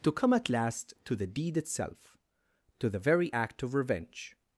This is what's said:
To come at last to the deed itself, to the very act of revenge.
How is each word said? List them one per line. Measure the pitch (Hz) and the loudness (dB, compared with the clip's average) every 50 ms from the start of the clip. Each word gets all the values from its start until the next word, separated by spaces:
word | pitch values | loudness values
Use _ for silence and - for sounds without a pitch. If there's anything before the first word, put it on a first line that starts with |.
| - | 2
To | 156 | 2
come | 151 - - 247 247 | 2 4 4 4 4
at | 233 240 - | 4 2 2
last | 123 117 113 117 - - - - - _ _ | 0 2 2 0 -2 -4 -12 -14 -18 _ _
to | - 123 | -4 -2
the | 101 98 | -2 -2
deed | 92 98 143 156 170 160 | -4 -2 -4 -4 0 -2
itself, | 165 151 - - - 98 - - - - - _ _ _ _ _ _ _ _ _ _ _ _ _ _ | -2 -2 -2 -4 -4 -4 -6 -6 -12 -20 -20 _ _ _ _ _ _ _ _ _ _ _ _ _ _
to | - 113 | -2 -2
the | 98 98 | -2 0
very | 92 143 165 175 175 - | 4 4 4 4 4 0
act | - 117 113 110 - - | 0 -2 -2 -2 -4 -6
of | 135 120 131 | -6 -2 0
revenge. | 139 131 127 110 85 82 - - - - - - _ _ _ _ | 0 2 2 0 -2 -2 -10 -14 -16 -16 -16 -18 _ _ _ _